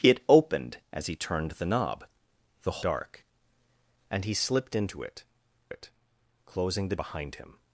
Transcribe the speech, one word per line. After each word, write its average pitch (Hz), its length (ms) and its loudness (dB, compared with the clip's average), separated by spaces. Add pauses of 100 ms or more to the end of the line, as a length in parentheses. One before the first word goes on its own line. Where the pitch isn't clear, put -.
It 123 240 6
opened 78 500 6 (140)
as 73 140 -8
he 82 100 -4
turned 80 360 -2
the - 140 -6
knob; 92 400 -2 (580)
the - 180 -4
dark, - 460 -4 (840)
and 101 140 -4
he 107 100 -4
slipped 131 440 -2
into 98 260 -4
it - 220 -14 (440)
it, - 220 -16 (520)
closing 92 440 -2
the 92 80 -2
behind 76 420 -8
him. - 200 -20 (160)